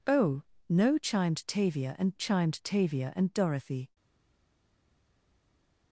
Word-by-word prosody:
"Oh, 220 - +3 0.3
no!" 215 - +5
chimed 185 - 0
Tavia 155 -10 -1
and 190 0 0
chimed 180 -7 0
Tavia 155 -10 -1
and 185 -1 +1
Dorothy. 140 - -2
180 Hz, 90 wpm, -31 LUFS, 140-200 Hz, 0.3 s, no